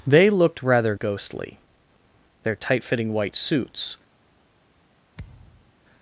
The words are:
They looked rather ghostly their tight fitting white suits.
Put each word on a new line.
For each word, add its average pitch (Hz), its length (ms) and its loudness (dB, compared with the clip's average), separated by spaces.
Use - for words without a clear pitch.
They 160 240 6
looked 175 340 2
rather 120 320 2
ghostly - 680 -8
their 110 120 -4
tight 123 300 -2
fitting 113 280 -4
white 104 220 -4
suits. - 640 -6